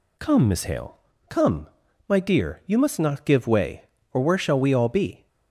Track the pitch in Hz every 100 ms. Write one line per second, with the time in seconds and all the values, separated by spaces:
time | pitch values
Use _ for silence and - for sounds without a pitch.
0 | _ _ - 285 117 87 - 64 60 -
1 | _ _ _ 330 302 78 78 _ _ _
2 | - 196 185 170 80 - - 220 285 -
3 | 156 143 - 135 117 110 76 - _ _
4 | _ 127 139 185 - 139 139 131 120 196
5 | 180 - _ _ _